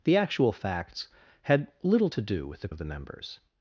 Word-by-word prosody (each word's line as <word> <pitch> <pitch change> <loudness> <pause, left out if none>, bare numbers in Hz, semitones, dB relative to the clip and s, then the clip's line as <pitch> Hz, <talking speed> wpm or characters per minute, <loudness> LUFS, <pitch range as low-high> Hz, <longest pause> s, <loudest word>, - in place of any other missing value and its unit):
The 165 +4 +6
actual 145 - +3
facts 95 -4 -5 0.4
had 140 0 +4 0.2
little 210 +2 +5
to 165 - -3
do 95 -9 -4
with 70 - -13
the - - -7
of 75 - -12
the 85 - -9
members. 75 -2 -10
105 Hz, 200 wpm, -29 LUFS, -, 0.4 s, The